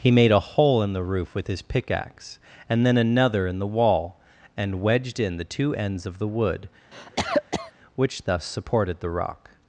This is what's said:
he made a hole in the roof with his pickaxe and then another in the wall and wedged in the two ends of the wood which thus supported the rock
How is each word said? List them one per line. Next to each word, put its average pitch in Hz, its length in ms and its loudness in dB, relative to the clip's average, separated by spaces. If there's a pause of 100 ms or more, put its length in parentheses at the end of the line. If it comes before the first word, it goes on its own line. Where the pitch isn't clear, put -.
he 127 80 4
made 120 220 8
a 104 80 8
hole 139 420 2
in 101 120 -2
the 92 100 -2
roof 90 320 -4
with 95 100 -4
his 95 160 -6
pickaxe - 760 -6 (280)
and 117 200 2
then 123 100 4
another 117 480 2
in 92 140 -4
the 98 80 -4
wall 101 500 0 (400)
and 98 240 -4
wedged 120 380 0
in 92 180 -2
the 85 80 -6
two 143 300 -4
ends 98 320 -6
of 90 100 -10
the 104 100 -4
wood 95 420 -4 (1300)
which 131 260 -2
thus 87 220 -2
supported 98 560 -2
the 87 80 -4
rock 87 420 -6 (180)